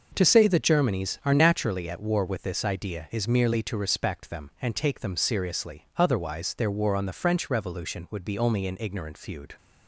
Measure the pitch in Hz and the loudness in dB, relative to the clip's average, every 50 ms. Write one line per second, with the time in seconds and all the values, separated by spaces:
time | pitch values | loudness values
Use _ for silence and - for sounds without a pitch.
0 | _ _ - - 185 - - 226 214 202 175 160 - - 156 151 143 117 95 95 | _ _ 0 2 2 8 8 8 8 8 4 2 4 4 4 4 4 2 0 -2
1 | 95 - - - _ 139 139 143 160 170 170 - - 120 92 92 90 82 90 - | -4 -4 -8 -6 _ 2 4 6 6 4 4 2 -2 -2 -2 -2 -4 -4 -6 -6
2 | 104 107 110 104 95 90 98 87 - 95 90 - - 104 98 92 - 95 85 80 | -2 0 2 2 2 0 -2 -4 -4 -4 -4 -2 -2 -2 -2 -2 -4 -6 -6 -6
3 | 78 - - 113 98 113 120 123 120 117 117 113 110 - - 104 101 - - - | -8 -6 -6 -4 0 2 2 4 4 2 0 0 -2 -2 -4 -2 -2 -2 -2 0
4 | - 104 98 _ - - - 78 73 71 _ _ - 123 110 - - 147 135 - | 0 -2 -2 _ -8 -10 -10 -10 -10 -12 _ _ -4 -4 -2 0 -2 -2 -2 -2
5 | - 101 90 85 - - 117 101 92 90 87 - - 82 73 76 _ _ _ - | -4 -4 -2 -2 -2 0 0 0 -2 -2 -4 -6 -6 -8 -12 -14 _ _ _ 2
6 | 175 143 139 95 85 76 76 80 85 - - - 120 104 101 104 104 104 98 98 | 2 4 4 0 0 -4 -4 -4 -6 -6 -2 0 0 0 0 0 2 2 2 2
7 | 98 95 90 - - 175 175 165 - - 131 113 98 98 82 87 85 - - 87 | 0 -2 -4 0 0 0 0 0 0 -2 -2 -2 -2 -4 -6 -6 -6 -6 -8 -8
8 | 87 - - 101 87 104 101 101 120 120 110 101 95 92 92 - 113 98 92 95 | -8 -8 -8 -6 -4 -4 -2 0 2 2 2 0 0 -2 -4 -4 -6 -6 -4 -6
9 | 80 78 80 - - - 87 73 71 - - _ _ _ _ _ _ | -6 -6 -10 -10 -10 -10 -8 -10 -10 -14 -18 _ _ _ _ _ _